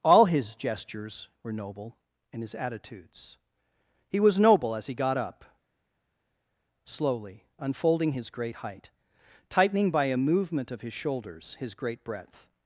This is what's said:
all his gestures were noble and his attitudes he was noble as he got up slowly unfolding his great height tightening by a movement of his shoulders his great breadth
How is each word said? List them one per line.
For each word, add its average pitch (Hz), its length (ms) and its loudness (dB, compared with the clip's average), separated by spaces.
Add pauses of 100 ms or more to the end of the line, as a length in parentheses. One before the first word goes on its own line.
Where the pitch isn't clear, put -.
all 196 220 10
his 139 300 0
gestures 107 720 -8 (140)
were 113 100 -8
noble 104 440 -10 (360)
and 120 80 -8
his 110 140 -10
attitudes 117 840 -12 (720)
he 202 100 -2
was 202 220 6
noble 170 340 6
as 107 120 -8
he 135 80 -8
got 131 240 -2
up 101 260 -8 (1400)
slowly 110 640 -6 (120)
unfolding 156 540 0
his 127 180 -8
great 117 280 -8
height - 360 -14 (580)
tightening 196 400 4
by 147 160 2
a 131 120 0
movement 156 520 0
of 120 120 -10
his 117 120 -10
shoulders 107 680 -8
his 120 140 -10
great 117 280 -8
breadth - 460 -12 (160)